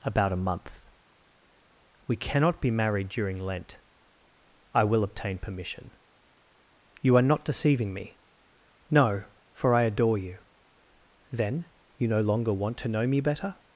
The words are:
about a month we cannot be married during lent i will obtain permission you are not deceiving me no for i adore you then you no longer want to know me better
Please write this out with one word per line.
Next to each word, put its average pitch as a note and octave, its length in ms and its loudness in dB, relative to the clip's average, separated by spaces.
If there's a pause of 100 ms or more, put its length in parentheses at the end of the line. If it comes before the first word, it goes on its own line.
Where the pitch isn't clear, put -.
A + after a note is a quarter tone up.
about G2+ 300 0
a F2+ 100 -2
month F2+ 380 -6 (1300)
we B2 80 0
cannot D3+ 440 0
be B2 120 0
married G#2+ 360 0
during F#2+ 300 -4
lent F#2 440 -8 (920)
i A#2 100 4
will G#2+ 200 2
obtain G2 340 -6
permission - 540 -12 (1120)
you B2+ 140 6
are B2 100 6
not D3 180 0
deceiving B2 480 0
me F#2+ 260 -12 (720)
no A2+ 360 4 (280)
for B2 220 2
i A#2+ 80 4
adore A2+ 340 2
you F2+ 220 -10 (880)
then A#2 380 -4 (300)
you A#2+ 100 0
no A2 140 2
longer A2 320 2
want G#2 260 -2
to B2 100 -4
know A2 160 0
me C3+ 160 2
better D3 360 -4 (180)